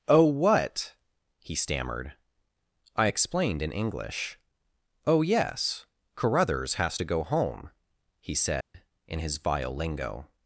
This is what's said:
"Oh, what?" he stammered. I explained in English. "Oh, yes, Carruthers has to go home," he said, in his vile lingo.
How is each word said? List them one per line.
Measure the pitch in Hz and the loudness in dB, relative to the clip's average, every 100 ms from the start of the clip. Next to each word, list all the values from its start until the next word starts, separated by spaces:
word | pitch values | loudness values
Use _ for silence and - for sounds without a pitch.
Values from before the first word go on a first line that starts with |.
| - | 8
"Oh, | 151 | 8
what?" | 160 143 185 214 71 - - _ _ _ _ _ | 8 6 4 4 2 -6 -12 _ _ _ _ _
he | - | -8
stammered. | 78 - 69 64 60 65 - _ _ _ _ _ _ _ | -6 -2 -2 -2 -6 -8 -16 _ _ _ _ _ _ _
I | - | 0
explained | 107 - - 175 160 76 | 0 0 -2 0 0 0
in | 78 | -4
English. | - 110 - - - - - _ _ _ _ _ _ | -2 -4 -4 -8 -8 -10 -12 _ _ _ _ _ _
"Oh, | - 160 | 2 2
yes, | 160 226 - - - - - _ _ | 4 2 0 -4 -6 -6 -14 _ _
Carruthers | - 117 143 185 67 65 | -2 0 2 2 0 -2
has | - 85 | -2 -2
to | - | -2
go | 82 82 | -2 0
home," | 78 156 92 55 - _ _ _ _ _ | 0 0 0 -4 -14 _ _ _ _ _
he | - | -6
said, | 76 - 71 - - _ _ _ | -4 -2 -4 -6 -18 _ _ _
in | 82 | -6
his | 80 73 | -4 -4
vile | 85 73 64 | -2 -2 -2
lingo. | 67 82 73 62 52 - _ | -4 -4 -4 -6 -8 -14 _